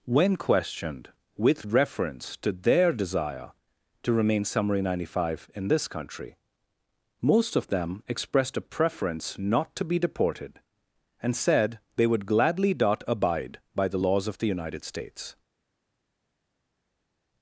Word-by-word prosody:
When 155 +11 +4
questioned 75 - -1 0.3
with - - +3
reference 65 -2 0
to 105 - -1
their 120 - +4
desire 90 - -3 0.5
to 120 - +2
remain 110 -2 +2
SUMMARY 105 -2 +1
ninety 90 -2 -2
five 80 -1 -5
in 100 -1 -5
this 155 - +2
country - - -10 0.8
most 230 +1 +4
of - - 0
them 95 +3 -3
expressed 130 +2 0
a - - -1
preference 125 - -2
not 115 +11 0
to - - -2
be 175 +1 0
deported 175 -1 -2 0.6
and 120 +1 -1
said 110 -1 +2 0.2
they 115 - +5
would 110 -4 0
gladly 170 - +3
dot 105 - +1
abide 100 -8 -1 0.2
by 95 -1 +1
the 95 - -3
laws 95 +2 +1
of 105 - -5
the 110 - -1
United 85 -5 -5
States. - - -9
105 Hz, 135 wpm, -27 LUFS, 95-125 Hz, 0.8 s, they